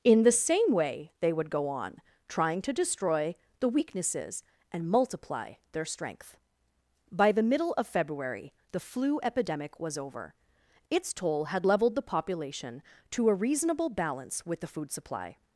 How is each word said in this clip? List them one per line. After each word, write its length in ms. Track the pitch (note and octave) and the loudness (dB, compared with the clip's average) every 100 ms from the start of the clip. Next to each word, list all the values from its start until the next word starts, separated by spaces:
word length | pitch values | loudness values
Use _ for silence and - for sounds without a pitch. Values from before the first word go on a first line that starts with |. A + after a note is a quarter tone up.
In 200 | B3 A3 | 8 8
the 80 | A3+ | 8
same 400 | A#3 - F4 A4+ | 6 2 4 4
way, 400 | G3 D3 B2+ D3+ _ | 4 0 -4 -12 _
they 100 | E3+ | 0
would 200 | D#3+ D#3 | 0 -2
go 160 | D3 C#3+ | -2 -2
on, 300 | C3+ F#2 - _ _ - | -4 -6 -10 _ _ -8
trying 360 | - D#3+ F3 | -2 0 0
to 100 | A3+ | -4
destroy 640 | C4 F4+ - F#3 D#3 D3+ F3 _ _ | -2 -2 -2 0 0 -2 -6 _ _
the 100 | B3+ | 0
weaknesses 720 | C4+ - F#3 E3 D3 E2 - _ _ _ | 0 -2 -4 -4 -4 -8 -10 _ _ _
and 180 | E3+ E3 | -6 2
multiply 640 | A3+ B3+ - - C3 G#2+ - _ | 2 2 -4 -8 -8 -8 -16 _
their 120 | D#3+ | -8
strength. 520 | D#3 - C#3+ E2 - - _ _ _ _ _ _ _ | -6 -6 -8 -10 -20 -20 _ _ _ _ _ _ _
By 200 | F3 G#3 | 2 4
the 120 | G#3 | 4
middle 300 | A3+ C#4+ E4+ | 2 2 0
of 120 | - | -2
February 680 | A3+ F#3 D3+ C#3+ C3 G#2 C#3 _ _ | -2 -2 -2 -4 -6 -8 -12 _ _
the 80 | F#3 | -8
flu 400 | - B3 C4+ D4+ | -6 -4 -2 0
epidemic 600 | A#3+ B3 G3 D3 D3 - | -2 -2 -2 -4 -8 -8
was 160 | D#3+ D3 | -6 -6
over. 360 | C#3 B2+ D#2+ _ _ _ _ _ _ | -8 -10 -14 _ _ _ _ _ _
Its 240 | E4+ - | -2 -2
toll 320 | - F3+ D3+ | -4 -2 0
had 220 | D3+ F#3 | -2 0
leveled 300 | F#3+ G3+ A#3 | 4 4 4
the 80 | A3+ | 0
population 800 | - E3 - E3 C#3+ - B2+ B2 - - _ | -2 -4 -2 -6 -6 -8 -10 -12 -18 -20 _
to 180 | - A3 | 2 2
a 60 | |
reasonable 560 | F#3+ A#3 D4 E4 E4 E4 | 4 2 2 0 0 -2
balance 560 | F#3+ D#3+ C3 B2+ - | -2 -4 -4 -8 -10
with 160 | E3+ E3 | -6 -6
the 80 | E3+ | -6
food 240 | - D3 | -8 -8
supply. 460 | - - A2+ F2+ - _ | -10 -8 -8 -8 -14 _